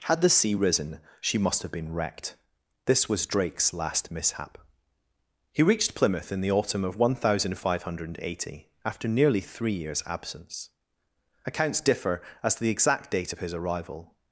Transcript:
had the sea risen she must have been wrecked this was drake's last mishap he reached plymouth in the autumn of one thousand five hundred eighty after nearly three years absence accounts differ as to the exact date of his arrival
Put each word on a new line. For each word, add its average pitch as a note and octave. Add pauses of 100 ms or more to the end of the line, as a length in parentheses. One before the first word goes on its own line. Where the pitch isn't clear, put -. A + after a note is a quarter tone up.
had E3
the F3+
sea G#2+
risen E2 (200)
she -
must F#2+
have E2
been D#2+
wrecked - (500)
this -
was G#2
drake's -
last D#2+
mishap D#2 (960)
he D3+
reached G#3
plymouth F#2
in F#2+
the F#2+
autumn G2
of F#2
one A#2
thousand G2+
five F2+
hundred E2
eighty E2 (160)
after A2+
nearly A#2
three A2
years D2+
absence - (760)
accounts -
differ F#2 (200)
as A2+
to -
the A2+
exact C3+
date F2+
of E2+
his F2
arrival E2+ (160)